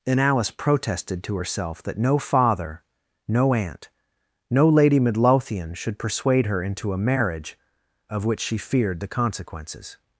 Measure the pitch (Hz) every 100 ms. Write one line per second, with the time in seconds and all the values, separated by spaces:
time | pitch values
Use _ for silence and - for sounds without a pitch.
0 | - 131 139 135 107 - - 147 - 90
1 | - 90 - 98 87 - 85 82 - -
2 | 123 143 - 135 120 90 80 80 _ _
3 | _ _ - 113 135 120 90 - - _
4 | _ _ _ _ _ 127 160 151 147 143
5 | 120 110 123 131 - 104 82 87 - 104
6 | 113 - 135 131 107 98 95 98 107 95
7 | 110 135 104 82 78 - _ _ _ _
8 | _ 107 107 110 - 107 - 131 104 87
9 | 98 - 120 - 85 80 76 - - -
10 | _